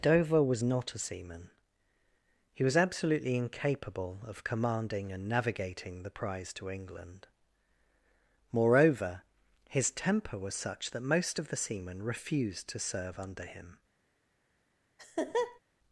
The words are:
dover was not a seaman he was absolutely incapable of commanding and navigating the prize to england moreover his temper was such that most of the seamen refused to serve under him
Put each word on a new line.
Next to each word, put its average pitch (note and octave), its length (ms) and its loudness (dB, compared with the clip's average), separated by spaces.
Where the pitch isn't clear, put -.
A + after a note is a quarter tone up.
dover D#3 400 8
was B2+ 220 4
not B2 320 2
a A2+ 40 -10
seaman F2 520 -10
he C3 100 0
was C3+ 140 4
absolutely D#3 580 2
incapable G#2+ 880 -2
of G#2+ 200 -12
commanding A2+ 680 -2
and F#2+ 160 -6
navigating G2 760 -2
the G2 60 -8
prize F#2+ 440 -6
to F#2+ 160 -8
england F#2 580 -12
moreover A#2 720 4
his - 240 0
temper G3+ 460 -2
was F#2+ 180 -6
such - 340 -8
that A#2+ 120 -8
most D#3+ 380 0
of D#3 100 -6
the - 80 -6
seamen F#2 460 -6
refused A#2 680 -4
to - 100 -10
serve F2+ 400 -6
under F#2+ 260 -10
him F2+ 340 -16